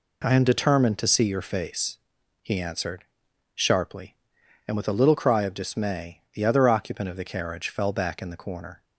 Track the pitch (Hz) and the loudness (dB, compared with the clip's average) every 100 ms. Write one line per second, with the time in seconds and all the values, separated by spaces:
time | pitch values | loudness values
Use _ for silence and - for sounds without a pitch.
0 | _ _ - 131 123 120 - 139 123 104 | _ _ 2 4 4 4 4 4 4 2
1 | 110 - 107 95 - 98 78 - - - | 0 2 2 0 -4 -6 -4 -6 -8 -10
2 | _ _ _ _ - 95 87 80 - 87 | _ _ _ _ -6 -4 -4 -6 -8 -10
3 | _ _ _ _ _ - - 98 87 98 | _ _ _ _ _ -6 0 2 0 -10
4 | 90 _ _ _ _ _ - 107 101 101 | -16 _ _ _ _ _ -6 -4 -2 4
5 | 135 151 131 110 98 98 95 - 104 87 | 4 6 2 2 0 -6 -8 -4 -4 -4
6 | 85 85 _ - 107 131 127 110 - - | -8 -16 _ -2 2 4 4 4 -2 -6
7 | 95 90 90 98 85 85 - - 101 101 | -6 -6 -6 -6 -6 -8 -8 -2 -2 -2
8 | 90 - 92 87 - 87 85 90 _ | -4 -6 -10 -10 -10 -10 -12 -16 _